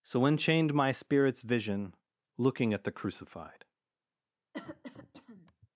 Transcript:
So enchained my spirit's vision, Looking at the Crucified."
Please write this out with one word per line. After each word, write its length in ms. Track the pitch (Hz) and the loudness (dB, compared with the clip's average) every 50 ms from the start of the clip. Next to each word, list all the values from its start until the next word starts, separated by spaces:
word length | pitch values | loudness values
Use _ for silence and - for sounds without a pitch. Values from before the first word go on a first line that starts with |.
| _ | _
So 220 | - - 120 127 | -2 0 2 4
enchained 480 | 143 151 147 - - 160 165 160 151 143 | 4 4 2 2 2 4 4 2 2 2
my 180 | 147 135 135 | 2 2 2
spirit's 520 | 127 - - _ 143 139 139 135 127 - | 0 -4 -2 _ 2 4 4 2 0 -2
vision, 540 | - 110 123 117 101 110 98 101 101 92 - _ _ _ _ _ _ _ _ | -4 -2 -2 -2 0 -2 -4 -4 -6 -10 -14 _ _ _ _ _ _ _ _
Looking 360 | - 120 131 - - 127 113 104 | 0 0 0 2 2 0 0 0
at 120 | 98 - | -2 -4
the 80 | 104 - | -8 -8
Crucified." 720 | - - 98 - - - - - 85 78 76 - _ - _ _ _ _ _ _ _ _ _ _ _ _ _ _ _ _ _ _ - - - 302 _ _ 247 - - - _ _ - _ - 220 190 165 _ _ _ - _ _ | -6 -8 -8 -8 -8 -18 -16 -16 -16 -16 -16 -18 _ -20 _ _ _ _ _ _ _ _ _ _ _ _ _ _ _ _ _ _ -14 -14 -14 -18 _ _ -18 -18 -18 -20 _ _ -20 _ -20 -20 -20 -20 _ _ _ -20 _ _